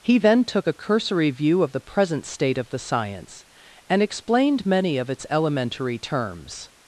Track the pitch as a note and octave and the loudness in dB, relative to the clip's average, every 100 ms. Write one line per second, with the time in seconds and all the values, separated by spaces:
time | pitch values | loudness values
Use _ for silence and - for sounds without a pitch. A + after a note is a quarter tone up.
0 | - A#3+ G#3+ A#3 A#3+ G#3 E3 - - G#3+ | 4 4 6 4 2 0 -2 -4 0 0
1 | - F3+ D3+ B2+ D3 F3+ D3+ C3 - - | 0 0 0 2 2 2 2 -2 -4 0
2 | F#3+ D3+ - - C3+ C3 A#2+ B2+ - B2 | 0 -2 -6 -2 0 0 -4 -8 -4 -4
3 | G#2 G2 D#2 - - - - - - F#3+ | -4 -8 -14 -20 -20 -20 -20 -20 0 2
4 | G#3 - - A#3+ C#4 C#4 G3 F#3+ F#3 C3+ | 2 -2 0 2 2 2 2 2 2 -2
5 | B2+ C3 - D3+ D#3+ C#3+ A#2+ - B2+ A#2 | -2 -6 -2 0 0 0 -2 -4 -6 -6
6 | - C#3+ A2 F2 C#2 - - _ | -4 -4 -4 -8 -14 -16 -18 _